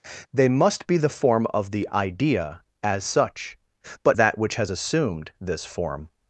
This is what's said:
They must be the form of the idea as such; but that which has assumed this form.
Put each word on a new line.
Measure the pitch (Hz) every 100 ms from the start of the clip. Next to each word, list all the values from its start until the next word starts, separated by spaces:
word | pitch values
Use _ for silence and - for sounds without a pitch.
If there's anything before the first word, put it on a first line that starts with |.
| - - -
They | 123 131
must | 131 190 - -
be | 175
the | 147
form | - 135 113 110
of | 107 101
the | 104 -
idea | 101 98 90 147 110 76 78 _ _
as | 104 98
such; | - 151 120 - - - _ _ - -
but | - 107
that | 107 -
which | 107 -
has | 98
assumed | 92 - 160 131 80 76 _
this | 92 80
form. | - - 82 71 80 _